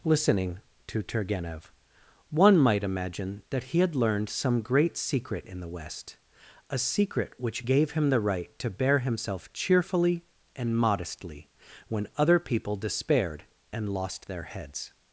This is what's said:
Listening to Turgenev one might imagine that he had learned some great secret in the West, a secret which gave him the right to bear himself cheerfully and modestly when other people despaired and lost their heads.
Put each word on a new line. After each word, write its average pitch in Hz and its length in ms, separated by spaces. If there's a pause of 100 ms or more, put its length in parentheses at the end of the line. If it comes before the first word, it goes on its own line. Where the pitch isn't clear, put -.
Listening 101 540 (300)
to 110 160
Turgenev 90 640 (640)
one 185 260
might 110 260
imagine 95 680
that 131 140
he - 140
had 180 160
learned 107 340
some 120 320
great 143 360
secret 113 480
in 92 140
the 87 80
West, 82 500 (540)
a 135 80
secret - 580
which 120 300
gave 139 280
him 151 160
the 127 120
right 95 400
to 117 100
bear 131 300
himself 113 520
cheerfully 175 720 (320)
and 117 220
modestly 90 720 (400)
when 107 180 (100)
other 165 220
people 107 380
despaired 98 680 (300)
and 110 160
lost 95 400
their 87 160
heads. - 480 (200)